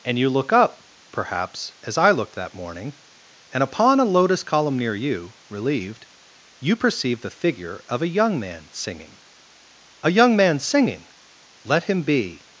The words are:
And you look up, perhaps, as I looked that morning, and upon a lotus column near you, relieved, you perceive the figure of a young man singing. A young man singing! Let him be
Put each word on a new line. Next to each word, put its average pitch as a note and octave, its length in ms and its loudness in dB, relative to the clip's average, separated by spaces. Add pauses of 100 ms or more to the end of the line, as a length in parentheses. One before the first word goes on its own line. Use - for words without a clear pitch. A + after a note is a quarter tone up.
And B2 140 -2
you B2+ 120 2
look C3 220 0
up, - 360 2 (240)
perhaps, - 600 -6 (100)
as G#2+ 140 -6
I F3+ 140 4
looked B2 240 -2
that F#2 200 -10
morning, F2+ 400 -12 (560)
and B2+ 100 -2
upon A#3+ 380 4
a C4 60 4
lotus F#3 380 2
column D3+ 340 0
near A#2 180 -2
you, G2+ 380 -6 (140)
relieved, G#2+ 600 -6 (520)
you D#3+ 160 0
perceive C3 460 -2
the G2 80 -8
figure G2 600 -4
of B2 120 -2
a E3 60 -2
young G3 320 0
man E2+ 320 -10
singing. D#2 460 -12 (840)
A D#3+ 80 2
young A3+ 240 6
man F#3 220 4
singing! E3 500 0 (560)
Let D3+ 200 0
him F#3+ 200 -2
be A#2 400 -2 (160)